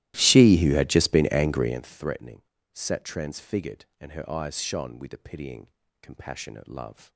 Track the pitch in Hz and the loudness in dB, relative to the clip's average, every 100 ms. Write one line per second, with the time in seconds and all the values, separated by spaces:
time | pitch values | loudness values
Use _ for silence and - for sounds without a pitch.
0 | _ - - 131 120 87 80 71 71 82 | _ 0 6 10 10 8 4 2 4 2
1 | - 82 76 73 76 67 58 62 - - | 4 2 2 0 0 -2 -4 -6 -12 -12
2 | 73 - 58 55 _ _ _ - - 90 | -10 -10 -14 -20 _ _ _ -14 -6 -6
3 | - 85 73 - - 104 - - - _ | -6 -8 -8 -10 -6 -6 -6 -14 -20 _
4 | 73 78 - 80 76 - - 87 64 60 | -14 -12 -8 -8 -6 -8 -6 -6 -8 -12
5 | 67 - - 78 69 58 - _ _ _ | -16 -16 -16 -12 -12 -14 -20 _ _ _
6 | - - - 65 - 53 - 67 55 - | -20 -16 -14 -12 -14 -16 -14 -14 -14 -18
7 | - | -20